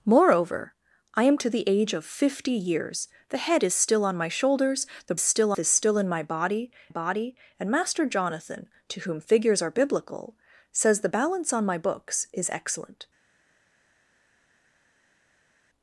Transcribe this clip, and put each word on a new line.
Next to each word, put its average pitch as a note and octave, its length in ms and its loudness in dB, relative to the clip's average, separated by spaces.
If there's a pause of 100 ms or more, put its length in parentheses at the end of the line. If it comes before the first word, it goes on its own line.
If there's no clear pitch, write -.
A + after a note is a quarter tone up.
Moreover, G#3+ 680 4 (400)
I A3 120 2
am C#4+ 140 6
to B3 100 -2
the A3+ 200 -2
age G3+ 240 2
of D#3+ 120 -6
fifty - 480 -2
years, F3+ 540 -4 (220)
the C4+ 80 -6
head D#4 260 0
is F3+ 100 0
still G#3+ 320 0
on F#3+ 120 -2
my E3 100 -2
shoulders, C4+ 580 0 (220)
the F3+ 140 -2
still G#3+ 360 2
is E3 120 -2
still G#3+ 280 2
in G3 120 0
my E3 120 -2
body F3+ 480 -2 (180)
body, G#3 460 -4 (260)
and F#3 100 -2
Master D#4+ 360 0
Jonathan, F3+ 600 -4 (200)
to - 120 -10
whom E3 200 -6
figures A3 420 4
are D#3+ 80 -2
Biblical, - 640 -2 (380)
says G#3+ 280 4
the G3 80 0
balance D4 460 0
on A3 140 0
my F3+ 100 0
books - 560 -4
is F3+ 160 -4
excellent." - 560 -8 (2750)